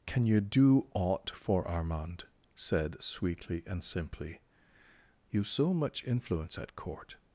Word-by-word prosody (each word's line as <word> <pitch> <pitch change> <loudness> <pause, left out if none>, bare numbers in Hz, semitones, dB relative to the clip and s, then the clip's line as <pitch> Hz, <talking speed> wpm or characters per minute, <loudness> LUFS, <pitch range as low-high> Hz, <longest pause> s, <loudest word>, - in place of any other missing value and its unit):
"Can 125 -2 +1
you 110 -1 +5
do 135 +6 +6
aught 95 -1 0
for 90 -2 -1
Armand?" 85 0 -5 0.3
said 75 -1 -1
sweetly 85 -1 -3
and 90 -2 -6
simply. 85 -5 -5 0.9
"You 105 -2 +1
so 140 - +2
much 150 -5 -1
influence 105 -10 -2
at - - -10
court - - -11
95 Hz, 130 wpm, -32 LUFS, 85-120 Hz, 0.9 s, do